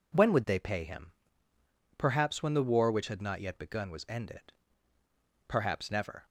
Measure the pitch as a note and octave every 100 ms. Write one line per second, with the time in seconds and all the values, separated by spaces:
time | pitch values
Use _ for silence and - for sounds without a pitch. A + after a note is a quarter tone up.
0 | _ D#3+ A3+ D#3+ G#2+ F#2+ - F#2 D#2+ F2+
1 | F2 _ _ _ _ _ _ _ _ -
2 | C#3+ C3+ D3 - D#3 D3 B2+ A#2 A2+ G#2+
3 | - G2+ G2+ F#2 F#2+ - F2 A2 G2 D#2+
4 | - A#2 A2 D#2+ - _ _ _ _ _
5 | _ _ _ _ - A#2 G2+ E2 - G#2
6 | G2+ - _